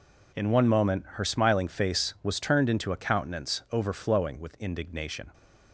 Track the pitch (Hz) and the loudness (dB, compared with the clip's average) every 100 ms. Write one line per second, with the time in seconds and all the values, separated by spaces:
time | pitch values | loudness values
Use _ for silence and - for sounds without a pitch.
0 | _ _ _ - 104 120 120 110 104 95 | _ _ _ -4 2 4 6 4 4 0
1 | - - 101 - 113 101 92 - 98 87 | -4 -6 -4 2 4 4 0 -2 0 0
2 | - - 101 - - 147 127 110 101 87 | -4 -4 -4 -4 2 2 4 0 -2 -6
3 | - 104 73 87 69 - _ 117 101 95 | -2 -2 -2 -8 -6 -8 _ -2 -2 -4
4 | - 107 82 65 82 - 101 85 82 82 | 0 2 0 -6 -12 -8 -6 -6 -6 -8
5 | 78 - - - _ _ _ | -8 -10 -14 -20 _ _ _